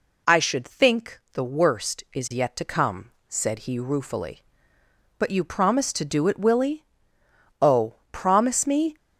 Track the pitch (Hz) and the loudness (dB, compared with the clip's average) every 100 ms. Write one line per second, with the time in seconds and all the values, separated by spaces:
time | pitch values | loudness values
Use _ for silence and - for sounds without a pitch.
0 | _ _ - 170 - 135 - - 262 226 | _ _ 2 2 2 -4 -8 2 2 2
1 | - - _ - 123 143 170 107 - - | -6 -20 _ -8 -6 2 2 2 -6 -8
2 | - - 127 123 123 - - 175 131 92 | -8 -8 -6 -4 -4 -4 -6 0 -2 -2
3 | 101 _ _ - 110 107 - 123 123 143 | -14 _ _ -4 -4 -4 -6 -6 -2 -4
4 | 131 110 80 - _ _ _ _ _ _ | -2 -8 -8 -12 _ _ _ _ _ _
5 | _ _ - 190 - - 190 254 269 - | _ _ -2 -2 -4 0 2 2 -2 -6
6 | 147 147 170 202 214 233 269 302 _ _ | -2 0 0 0 2 2 0 -4 _ _
7 | _ _ _ _ _ _ 147 127 113 _ | _ _ _ _ _ _ 4 4 0 _
8 | _ - 185 196 247 - 285 285 320 302 | _ -4 2 2 2 -2 0 0 0 -4
9 | _ | _